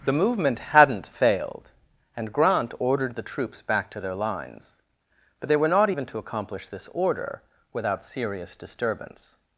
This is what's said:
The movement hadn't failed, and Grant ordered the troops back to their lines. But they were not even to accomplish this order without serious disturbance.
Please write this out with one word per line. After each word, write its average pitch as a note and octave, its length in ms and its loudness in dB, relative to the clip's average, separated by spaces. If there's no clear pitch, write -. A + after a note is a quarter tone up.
The C#3 80 2
movement D#3+ 460 0
hadn't C#3 480 6
failed, - 680 0
and A2 180 -6
Grant D3+ 460 2
ordered B2+ 360 0
the - 60 -6
troops - 400 -8
back G#2 300 -2
to - 100 -8
their F#2 140 -4
lines. F2+ 640 -8
But - 80 -8
they D3 80 4
were D3+ 120 2
not G3+ 240 4
even C#3+ 180 -4
to A2 120 -8
accomplish G2+ 500 -6
this - 240 -12
order - 500 -2
without G#2 320 -4
serious G2+ 500 -6
disturbance. - 800 -8